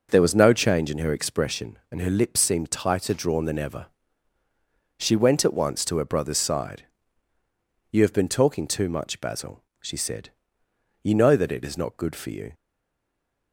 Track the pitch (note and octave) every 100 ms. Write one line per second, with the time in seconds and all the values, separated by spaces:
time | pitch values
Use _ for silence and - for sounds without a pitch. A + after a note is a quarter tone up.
0 | _ F#2+ E2+ G#2+ G#2+ A#2+ A2+ F2 D#2 D2+
1 | D#2+ D2 - - D2+ - A#1 - _ E2+
2 | F2+ G2+ A#2+ - - F2 D#2+ - F#2 F#2
3 | - G2 F2 D#2+ D#2+ D2+ C#2+ - - _
4 | _ _ _ _ _ _ _ _ _ _
5 | - A2 B2 D3 - D#2+ D2 - - E2+
6 | C#2+ D#2+ C#2+ D2 - D2+ G1+ G1+ - _
7 | _ _ _ _ _ _ _ _ _ G#2+
8 | G#2 - F2+ - C#3+ - D#2 - F#2+ E2
9 | - - B1 A1 - G1+ _ _ - -
10 | - A1 - _ _ _ _ _ _ _
11 | G2 G#2+ A#2+ C#3 E2+ B1 C#2+ D2 D2 -
12 | E2 - - G1+ G#1 D#2+ _ _ _ _
13 | _ _ _ _ _